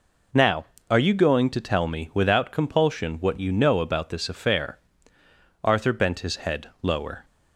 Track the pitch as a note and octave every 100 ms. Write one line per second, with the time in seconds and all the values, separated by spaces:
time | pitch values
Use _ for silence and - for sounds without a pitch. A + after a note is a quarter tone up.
0 | _ _ _ C3 B2+ D#2+ - _ _ A#2
1 | D#3+ G3+ E3 C3 B2+ B2 - F#2 E2+ D#2+
2 | D#2+ G2 G2 G#2+ - - D3 D#3+ D#3 -
3 | E2 E2 F#2 F#2 F#2+ F#2+ C#3+ G2 E2 D#2+
4 | D#2+ E2+ - - B2 F#2+ C#2+ - _ _
5 | _ _ _ _ _ _ - G#2+ B2+ A2+
6 | F#2 F2 F2+ - - D2 - _ F#2 D#2
7 | D2 - _ _ _